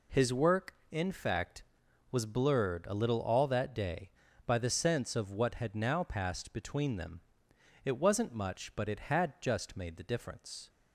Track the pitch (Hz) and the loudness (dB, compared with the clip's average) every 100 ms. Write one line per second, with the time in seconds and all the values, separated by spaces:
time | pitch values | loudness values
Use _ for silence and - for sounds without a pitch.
0 | _ 139 123 127 160 185 - _ _ 156 | _ 2 4 4 4 4 0 _ _ -2
1 | 185 - 117 87 90 - - _ _ _ | -2 -2 0 0 -2 -8 -20 _ _ _
2 | _ 127 110 113 139 135 98 85 85 101 | _ -2 0 0 4 4 2 -2 -4 0
3 | 117 117 - 117 143 127 139 113 95 82 | 2 2 2 2 4 0 0 -2 -4 -4
4 | 92 _ _ - - 117 117 - 165 160 | -10 _ _ -12 0 2 2 2 2 2
5 | 113 120 98 98 120 - 113 107 113 165 | 0 -2 -4 0 -2 0 -4 -2 0 0
6 | 180 107 92 90 - 113 - 143 143 101 | -2 -2 -2 -4 -8 -10 -6 -2 -2 -2
7 | 82 82 _ _ _ _ - - 135 123 | -6 -10 _ _ _ _ -20 -6 -4 4
8 | 185 208 226 113 95 92 - - 104 104 | 4 4 -2 -2 -4 -4 -8 -4 -4 -4
9 | - 151 175 - 131 104 - - 87 82 | 0 2 2 -2 -2 -2 -2 -8 -8 -8
10 | 95 117 - - - - - _ _ | -6 -4 -4 -14 -12 -14 -14 _ _